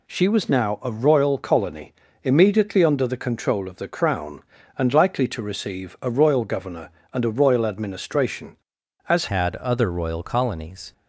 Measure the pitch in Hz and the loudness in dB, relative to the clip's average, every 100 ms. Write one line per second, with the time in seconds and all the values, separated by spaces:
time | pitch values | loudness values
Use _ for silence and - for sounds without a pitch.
0 | _ - 185 220 - 135 107 107 127 110 | _ 0 2 2 2 0 2 -2 -4 0
1 | 131 151 143 139 - 143 95 76 73 _ | 4 4 4 -2 2 0 0 -8 -14 _
2 | _ _ 131 143 202 208 208 202 165 139 | _ _ 2 6 6 6 2 4 4 2
3 | 127 127 131 117 - 107 92 90 98 - | -2 -2 -4 -2 0 -2 -2 -8 -10 -2
4 | 160 104 76 71 _ _ _ - 127 143 | 0 0 -6 -12 _ _ _ -2 2 4
5 | 190 - 127 - 104 101 107 92 95 - | 4 0 -2 -2 -8 -6 -8 -8 -10 -8
6 | 127 120 151 135 107 104 90 85 80 _ | -4 2 2 2 -2 -6 -6 -12 -14 _
7 | _ 139 117 113 143 123 110 98 104 92 | _ -2 -2 2 2 4 0 -4 -8 -8
8 | - 147 127 - - _ _ _ _ _ | -4 -2 -2 -6 -14 _ _ _ _ _
9 | - 170 - 95 90 - 123 120 101 87 | -2 -2 0 -2 -2 -4 -4 0 0 0
10 | 82 82 - 120 127 82 80 92 - _ | -4 -4 -4 -2 -2 -4 -10 -14 -18 _